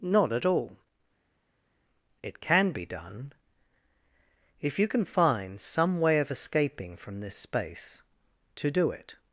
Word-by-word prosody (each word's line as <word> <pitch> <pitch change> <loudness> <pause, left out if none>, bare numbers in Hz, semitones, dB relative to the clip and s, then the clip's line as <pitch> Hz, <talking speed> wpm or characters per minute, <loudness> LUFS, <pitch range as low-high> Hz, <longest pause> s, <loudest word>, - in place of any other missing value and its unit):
"Not 190 - +3
at 120 - -1
all. 185 -1 +1 1.4
It - - -10
can 185 +3 +5
be 90 - -7
done 100 - -11 1.3
if 145 +6 -2
you 210 - +4
can 230 -1 +1
find 110 - +1
some 165 - +1
way 160 -2 +5
of 145 -1 -2
escaping 135 - -2
from 100 +3 -12
this 100 -1 -8
space - - -6 0.5
to 145 - -1
do 170 +2 +2
it. - - -15
145 Hz, 135 wpm, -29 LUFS, -, 1.4 s, can